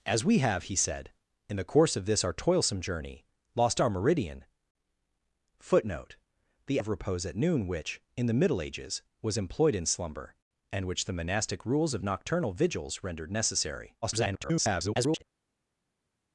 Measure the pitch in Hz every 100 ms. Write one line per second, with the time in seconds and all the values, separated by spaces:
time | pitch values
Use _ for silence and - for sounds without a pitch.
0 | - 110 143 226 131 90 - 95 - 71
1 | 69 _ _ _ - 101 90 147 160 117
2 | 95 107 92 - - 180 - 98 90 85
3 | 71 67 _ _ _ - 120 - 135 92
4 | 110 170 85 67 - _ _ _ _ _
5 | _ _ _ _ _ _ - 180 110 76
6 | 62 - _ _ _ _ - 135 98 98
7 | - 90 87 85 165 151 92 85 - -
8 | _ - 120 113 185 110 73 69 67 -
9 | _ _ 110 104 95 - 156 104 80 -
10 | 85 71 64 _ _ _ _ 98 92 87
11 | - 90 85 104 - 95 107 147 160 113
12 | 101 95 - 170 131 90 170 98 71 -
13 | 95 80 80 107 110 92 78 64 55 _
14 | 110 110 104 95 - 160 110 90 95 123
15 | 123 160 - _ _ _ _ _ _ _
16 | _ _ _